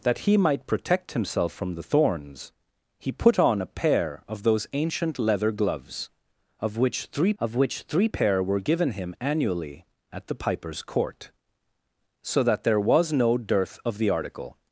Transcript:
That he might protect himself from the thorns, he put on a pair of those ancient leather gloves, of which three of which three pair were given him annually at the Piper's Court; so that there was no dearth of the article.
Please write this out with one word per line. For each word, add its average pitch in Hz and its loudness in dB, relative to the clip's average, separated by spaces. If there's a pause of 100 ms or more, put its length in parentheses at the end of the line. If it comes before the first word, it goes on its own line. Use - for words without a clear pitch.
That 123 0
he 208 4
might 165 2
protect - -2
himself 95 -2
from 92 -6
the 82 -8
thorns, 82 -2 (440)
he - -6
put 214 4
on 117 4
a 92 -2
pair 90 -2
of 104 -8
those 110 2
ancient 160 -2
leather 107 2
gloves, 90 -4 (500)
of 107 -4
which 120 -2
three 190 0
of 113 -4
which 131 -2
three 202 0
pair 101 2
were 98 0
given 151 0
him 90 -6
annually 92 -4 (260)
at 92 -12
the - -4
Piper's 82 -6
Court; - -4 (920)
so - 0
that 113 2
there 110 4
was 147 2
no 123 2
dearth 101 0
of 107 -2
the 107 2
article. 73 -4 (140)